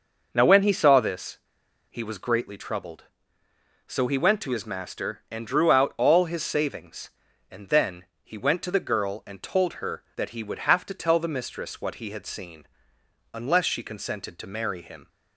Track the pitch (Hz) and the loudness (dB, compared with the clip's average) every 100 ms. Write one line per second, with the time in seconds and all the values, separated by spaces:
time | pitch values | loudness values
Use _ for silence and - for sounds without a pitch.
0 | _ _ _ 120 127 196 202 190 147 135 | _ _ _ 4 8 8 6 6 8 8
1 | 107 92 - - _ _ _ _ _ - | 6 -4 -10 -16 _ _ _ _ _ -8
2 | 107 101 - 117 123 101 - 107 87 80 | -6 -6 0 0 0 -10 -4 -4 -4 -14
3 | - _ _ _ _ _ _ _ _ - | -18 _ _ _ _ _ _ _ _ -2
4 | 127 135 175 214 143 117 104 95 90 - | 0 4 2 2 -2 -4 -4 -8 -8 -6
5 | 98 107 _ 113 110 139 170 139 165 - | -6 -6 _ -10 -2 2 4 4 2 2
6 | 131 170 170 165 - 147 151 92 87 - | 4 4 2 -4 -2 -2 -2 -6 -14 -16
7 | - _ _ _ _ 101 98 151 110 90 | -18 _ _ _ _ -16 2 2 2 -6
8 | - _ _ 107 127 170 - 180 135 113 | -18 _ _ -4 -2 -2 -2 -4 0 -2
9 | 98 98 - 98 - 185 180 - 95 82 | 0 -4 -10 -14 -2 0 0 -2 -6 -8
10 | _ - 104 117 104 95 - 180 - - | _ -6 -6 -6 -8 -4 2 0 0 -4
11 | 165 165 165 139 - - 85 - 98 - | 2 2 2 -4 -6 -8 -10 -6 -6 -6
12 | 110 104 - - 90 80 - _ _ _ | -8 -8 -10 -10 -12 -14 -20 _ _ _
13 | _ _ _ 113 120 175 - - - 107 | _ _ _ -8 0 0 0 -6 -8 -10
14 | - 107 - 85 98 107 113 90 85 78 | -8 -8 -8 -12 -10 -4 -4 -6 -10 -16
15 | 67 _ _ | -18 _ _